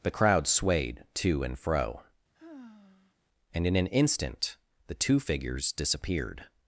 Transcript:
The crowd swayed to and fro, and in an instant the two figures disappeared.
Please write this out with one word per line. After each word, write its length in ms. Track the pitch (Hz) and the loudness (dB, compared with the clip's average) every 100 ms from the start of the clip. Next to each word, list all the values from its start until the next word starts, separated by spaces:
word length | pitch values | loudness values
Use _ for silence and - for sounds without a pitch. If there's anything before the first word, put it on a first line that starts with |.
The 80 | - | -6
crowd 360 | - 107 92 73 | 2 4 4 2
swayed 580 | - 95 82 62 60 - | 2 2 2 0 -8 -12
to 280 | - 95 73 | -2 0 0
and 160 | 65 64 | -2 -4
fro, 460 | - 76 57 60 - _ _ _ 320 285 240 214 202 190 190 _ _ _ _ | -2 0 0 -6 -18 _ _ _ -20 -18 -18 -20 -20 _ _ _ _ _ _
and 140 | - 87 | -2 0
in 100 | 92 | 2
an 120 | 90 | 2
instant 680 | 127 147 - 67 - - - _ _ - | 2 2 2 -4 -6 -10 -10 _ _ -14
the 60 | |
two 260 | 80 - 139 | -4 2 2
figures 540 | - 71 64 64 - | 2 -2 -2 -4 -4
disappeared. 720 | - 73 - - 85 57 50 - _ | -2 -2 -2 -2 -2 -4 -10 -18 _